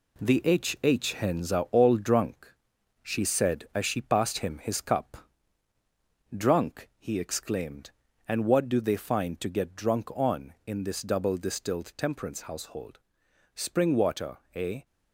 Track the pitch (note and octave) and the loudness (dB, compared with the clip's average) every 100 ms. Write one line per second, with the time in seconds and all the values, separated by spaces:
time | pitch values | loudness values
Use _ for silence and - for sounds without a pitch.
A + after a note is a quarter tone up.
0 | _ _ G#2+ C3 D#3+ D#3 - - C#3+ - | _ _ 2 2 4 2 0 0 2 2
1 | - - G2+ E2+ F2 F#2 F2 A#2+ B2 A#2 | -2 -4 -2 -2 0 -2 2 6 6 6
2 | G#2 A#2 F#2 - - _ _ _ _ _ | 4 4 2 -6 -20 _ _ _ _ _
3 | - - G2+ - F#2+ D#2 - G2+ - B2+ | -8 -4 -2 0 0 0 -4 -4 -4 -6
4 | - G#2+ A2+ - F#2 D#2 - G2 - F#2+ | 2 2 2 -2 -6 -6 -6 -6 0 0
5 | - - _ _ _ _ _ _ _ _ | 0 -20 _ _ _ _ _ _ _ _
6 | _ _ _ G#2 A2 D#3+ E2+ - - _ | _ _ _ 0 4 4 2 -8 -20 _
7 | - G2+ F2 - - G2+ D#2+ C#2+ - _ | -6 -4 -4 -6 -4 -4 -4 -10 -18 _
8 | _ _ - A2+ A2 C3 C3 B2 A2 G#2 | _ _ -4 -2 4 2 4 0 2 -2
9 | - A2+ F2 E2 G2+ F#2+ F2+ F#2 G#2+ A2+ | 0 -2 -2 -4 -4 -2 -4 -2 -2 -2
10 | - - C3 D#2+ C#2 - - G2+ F#2+ F#2 | -4 -2 -2 -2 -8 -16 -8 -6 -4 -8
11 | G2+ G2 F#2+ F#2 F#2 - - F2 E2 - | -2 0 0 -2 -4 -6 -4 -6 -8 -6
12 | D3 D3 E2+ - - E2 - - A1+ - | -6 -4 -10 -10 -12 -12 -12 -14 -14 -20
13 | _ _ _ _ _ - - - F3 B2 | _ _ _ _ _ -10 -4 0 2 4
14 | F#2+ - D2+ B1+ _ - F2+ A#2+ _ _ | 2 0 -10 -10 _ -6 -6 -6 _ _
15 | _ | _